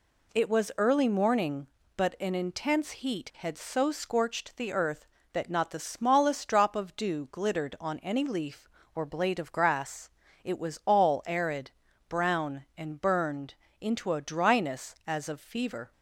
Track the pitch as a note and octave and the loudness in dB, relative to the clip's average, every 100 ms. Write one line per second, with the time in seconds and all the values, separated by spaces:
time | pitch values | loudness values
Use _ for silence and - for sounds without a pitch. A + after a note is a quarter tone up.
0 | _ _ _ - F3 A3 G#3 - G#3+ C#4+ | _ _ _ -2 2 2 0 0 4 4
1 | B3+ G3+ G#3 A#3+ D#3+ C#3 D3 _ _ - | 4 4 4 4 0 -4 -8 _ _ -2
2 | F#3 - F#3+ F3+ F3+ - C#4+ D4+ D4+ - | -2 0 -2 -2 -2 -4 0 0 0 -6
3 | C4 G3+ - - E3+ D3+ - B3+ C#4+ D4 | -6 -6 -8 -8 -8 -8 -4 0 0 -2
4 | - A#3 A3+ - - - A#3 F#3+ D#3+ D#3 | -2 0 0 -4 -12 -8 -4 0 -2 -2
5 | _ _ _ F3 D#3+ E3+ E3 D#3+ - - | _ _ _ -6 -2 -2 -2 -6 -10 -2
6 | A#3 C4+ C#4+ C#4 - G#3+ G#3 G#3 F#3 - | 4 6 4 0 2 4 4 2 -6 -4
7 | G#3+ D3+ C#3 - G#3 F3+ C#3+ - D#3+ D#3 | -2 -2 -6 -2 0 0 -4 -6 -6 -6
8 | F3+ A#3 C#4+ F#3+ D3+ - _ _ _ - | -2 -2 0 -2 -4 -10 _ _ _ -6
9 | D3 D#3 F#3 F3+ D3+ - E3+ C#3+ C#3 - | -6 -2 -2 -2 -6 2 2 2 -4 -14
10 | - _ _ _ - F3+ E3 D3+ - G#3 | -18 _ _ _ -6 -4 -4 -4 4 6
11 | F3 C#3+ - F3 E3+ C#3+ B2+ _ _ _ | 6 2 -2 -2 -2 -4 -8 _ _ _
12 | _ E3+ F3 E3+ D3+ C#3 C3+ - D#3+ D3+ | _ 0 2 2 -2 -8 -14 -12 -10 -2
13 | G3 F#3 D#3+ C#3+ C#3 - _ _ G#3+ A3+ | 2 2 0 -4 -8 -14 _ _ -4 -2
14 | G3 D#3 C#3+ D#3+ F#3 A#3+ D#3 C3 - - | 0 -2 -2 2 4 4 0 -6 -12 -14
15 | - D#3 D3 D3 - A#3 B3 A#2 B2 _ | -6 -6 -4 -10 -8 -6 -4 -6 -12 _